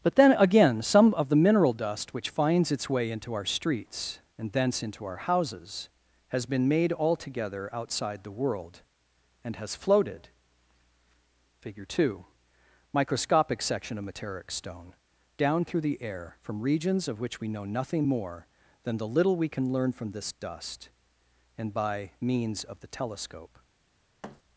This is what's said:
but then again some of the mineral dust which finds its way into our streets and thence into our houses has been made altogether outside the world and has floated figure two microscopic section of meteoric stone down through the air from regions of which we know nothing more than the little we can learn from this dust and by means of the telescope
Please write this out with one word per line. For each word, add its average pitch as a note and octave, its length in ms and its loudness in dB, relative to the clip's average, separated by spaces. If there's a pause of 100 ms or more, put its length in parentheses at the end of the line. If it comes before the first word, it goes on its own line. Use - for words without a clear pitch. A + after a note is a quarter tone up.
but - 120 2
then C#4 180 10
again F3+ 480 6
some G#3+ 320 8
of D3+ 160 0
the D3 60 4
mineral E3+ 380 6
dust G#2+ 400 -6
which - 180 -6
finds D#3+ 400 2
its - 180 -4
way A#2+ 220 0
into A2+ 240 -6
our G2+ 100 -4
streets - 760 -4 (180)
and A2 140 -6
thence B2+ 300 0
into G#2+ 240 -8
our F#2 120 -8
houses A#2 720 -4 (400)
has B2 180 -4
been B2+ 200 0
made E3 240 2
altogether B2 840 -4
outside A2 500 -6
the G#2 80 -12
world G2+ 500 -4 (600)
and A2+ 140 -8
has G#2 180 -10
floated F#3+ 540 0 (1300)
figure G2+ 260 -14
two G#2 400 0 (680)
microscopic C#3 680 2
section A2 380 -6
of G2+ 60 -8
meteoric F#2+ 440 -10
stone F2 440 -12 (440)
down D3+ 260 0
through E3+ 180 -2
the D3+ 200 -4
air F#2 400 -10
from G#2+ 200 -8
regions D#3+ 460 -2
of A2 120 -6
which A#2+ 200 -8
we A2+ 80 -6
know G#2+ 180 -6
nothing C3+ 420 -2
more F#2+ 420 -4 (360)
than A2+ 140 -4
the G#2+ 100 -4
little F3 280 2
we D#3+ 140 -2
can C3 220 -2
learn C3 200 0
from A2 200 -8
this G2+ 200 -10
dust - 580 -12 (680)
and A2 160 -6
by G#2 380 -4 (100)
means A#2+ 420 -2
of - 160 -14
the - 80 -18
telescope - 720 -10 (960)